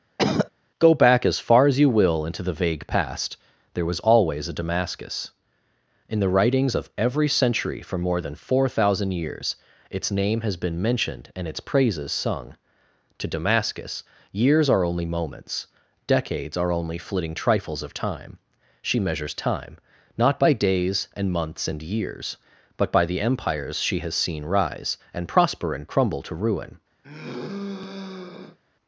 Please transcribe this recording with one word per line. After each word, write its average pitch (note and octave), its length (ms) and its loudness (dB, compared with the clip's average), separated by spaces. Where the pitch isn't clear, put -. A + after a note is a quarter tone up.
Go E3 140 8
back B2+ 300 6
as F2 160 2
far B2+ 260 6
as C3+ 140 4
you D3 80 6
will F2 380 4
into E2 160 -4
the F2 120 -2
vague E2 340 -2
past, - 500 -2
there E2+ 120 -2
was F2 140 -2
always E2 480 4
a D#2+ 60 -6
Damascus. - 800 -6
In G#2+ 120 0
the G2 80 4
writings A#2 480 4
of D2+ 220 -2
every B2 300 0
century G2+ 540 0
for - 160 -6
more F2 220 0
than D2+ 160 -6
four C3 320 0
thousand G2+ 440 2
years, D#2+ 440 -4
its F#2+ 220 -4
name G2+ 300 0
has G#2 140 -2
been F2 260 -2
mentioned G2+ 540 -2
and F2 120 -4
its - 120 -8
praises G2 520 0
sung. C#2 440 -6
To - 80 -6
Damascus, F#2+ 760 -2
years C#3 360 4
are G2+ 160 4
only F2 220 0
moments, E2 600 -6
decades D#2+ 500 -2
are F2+ 140 2
only E2+ 260 -2
flitting E2 380 -4
trifles G2+ 460 0
of D2 120 -10
time. - 440 -6
She - 180 -2
measures D#2 340 -2
time, E2+ 440 -4
not B2+ 220 2
by C#3 140 4
days F#2+ 600 0
and G2 180 -2
months D#2+ 360 -4
and D2+ 140 -6
years, D#2+ 540 -6
but G2+ 160 0
by F2 140 4
the E2+ 140 -2
empires D2+ 600 -2
she - 200 -2
has E2 160 -6
seen D#2 280 -4
rise, D#2+ 540 -2
and F2 140 -6
prosper - 480 2
and D2 100 -8
crumble F2+ 380 0
to - 100 -8
ruin. F#2 460 -4